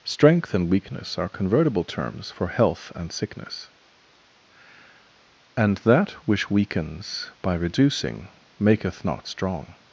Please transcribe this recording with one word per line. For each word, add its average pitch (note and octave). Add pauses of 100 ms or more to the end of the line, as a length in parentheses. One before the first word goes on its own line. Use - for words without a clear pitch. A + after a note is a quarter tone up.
Strength E3
and F2
weakness -
are F2
convertible G#2
terms -
for -
health -
and E2+
sickness; - (1900)
and G2+
that C#3+ (140)
which G#2
weakens E2+ (120)
by F#2
reducing E2+ (300)
maketh G#2
not D#2+
strong. F#2 (180)